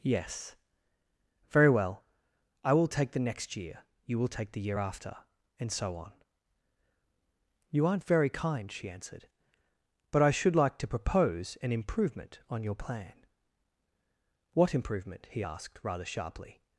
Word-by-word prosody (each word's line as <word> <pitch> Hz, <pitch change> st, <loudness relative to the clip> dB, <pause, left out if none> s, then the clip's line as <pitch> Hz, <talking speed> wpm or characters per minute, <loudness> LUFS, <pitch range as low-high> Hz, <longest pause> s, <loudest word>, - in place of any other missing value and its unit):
"Yes." -, -, -2 dB, 0.9 s
"Very 150 Hz, 0 st, +9 dB
well. 100 Hz, -7 st, +2 dB, 0.6 s
I 130 Hz, -, +5 dB
will 165 Hz, +2 st, +6 dB
take 145 Hz, -4 st, -1 dB
the 140 Hz, -, -2 dB
next 120 Hz, -3 st, -3 dB
year. -, -, -11 dB, 0.2 s
You 120 Hz, -, -2 dB
will 125 Hz, +1 st, +2 dB
take 110 Hz, -3 st, -7 dB
the 105 Hz, -, -7 dB
year 105 Hz, 0 st, -2 dB
after. 100 Hz, -2 st, -6 dB, 0.4 s
And 115 Hz, -2 st, -5 dB
so 100 Hz, -3 st, -3 dB
on." 85 Hz, -, -13 dB, 1.6 s
"You 150 Hz, +2 st, +4 dB
aren't 190 Hz, -1 st, +1 dB
very 160 Hz, -6 st, +5 dB
kind," 140 Hz, -10 st, -3 dB
she 105 Hz, -, -8 dB
answered 90 Hz, 0 st, -14 dB, 0.8 s
"but 145 Hz, -, +5 dB
I 145 Hz, 0 st, +8 dB
should 180 Hz, +5 st, +3 dB
like 140 Hz, -3 st, +5 dB
to -, -, -4 dB
propose 120 Hz, -, +1 dB
an 125 Hz, -, -1 dB
improvement 145 Hz, -, -3 dB
on 115 Hz, -2 st, -5 dB
your 105 Hz, -1 st, -3 dB
plan." 110 Hz, -4 st, -10 dB, 1.3 s
"What 175 Hz, -1 st, +5 dB
improvement?" 110 Hz, -7 st, -5 dB
he -, -, -4 dB
asked, -, -, -8 dB
rather 90 Hz, 0 st, -5 dB
sharply. -, -, -9 dB
120 Hz, 145 wpm, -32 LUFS, 105-150 Hz, 1.6 s, Very